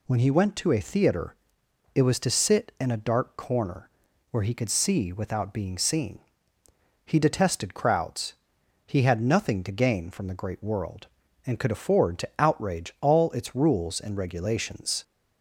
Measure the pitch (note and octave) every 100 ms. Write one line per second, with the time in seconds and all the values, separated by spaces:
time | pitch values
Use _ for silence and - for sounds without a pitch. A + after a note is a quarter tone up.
0 | - B2 C3 C#3+ G3+ - F#3 A2 - G3+
1 | E3+ F2 D#2+ _ _ _ _ _ _ -
2 | B2+ B2 B2+ - - G#3+ - _ C3 A2+
3 | G#2+ A#2 - - - B2 G2 F2+ - _
4 | _ _ _ A#2+ G2+ A#2+ A2 - - F#3
5 | F2+ F#2 G#2 A2 G2 A2 F#2+ F2+ - D#3+
6 | G#2+ - _ _ _ _ _ _ _ _
7 | - D#3+ D3+ - - - F#2+ - B2 F#2+
8 | D#2+ - - - _ _ _ _ _ C#3+
9 | B2+ A2+ A#2+ F#3 - G2 F2+ G2 B2+ G2+
10 | E2 - F#2+ F#2 G2 F2 G2+ G#2 E2 F#2
11 | - _ _ _ - A2+ B2+ G#2 - G3
12 | G2 F2 - - D#3 - G#2+ E2 E2+ _
13 | C#3 D#3+ E3 B2 - B2 D#3 G#2 E2 -
14 | - G2 F#2 F2 G2 A2+ - - - -
15 | - _ _ _